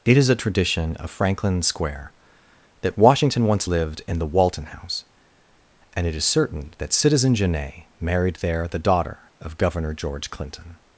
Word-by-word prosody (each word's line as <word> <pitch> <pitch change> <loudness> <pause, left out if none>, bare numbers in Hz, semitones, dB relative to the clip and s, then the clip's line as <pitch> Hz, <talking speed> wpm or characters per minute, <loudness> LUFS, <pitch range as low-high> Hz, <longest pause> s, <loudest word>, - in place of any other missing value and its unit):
It 120 +3 +6
is 140 -2 +6
a 130 - +6
tradition 90 -7 -1
of 80 +2 -11
Franklin 95 -1 -1
Square 75 -3 -2 0.7
that - - -3
Washington 130 -3 +6
once 100 -4 +1
lived 80 -3 -2
in 85 - -4
the 80 - -2
Walton 90 +3 +1
House; - - -7 0.9
and 90 -1 -2
it 80 - -4
is 75 - -4
certain 85 - +1
that - - -7
Citizen 135 -4 +5
Genet 80 -10 -3 0.2
married 90 +1 -1
there 85 -1 -3
the 85 - -5
daughter - - 0 0.2
of 80 0 -13
Governor 85 -3 -2
George 75 -1 -7
Clinton. 85 -1 -13
85 Hz, 165 wpm, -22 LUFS, 80-100 Hz, 0.9 s, It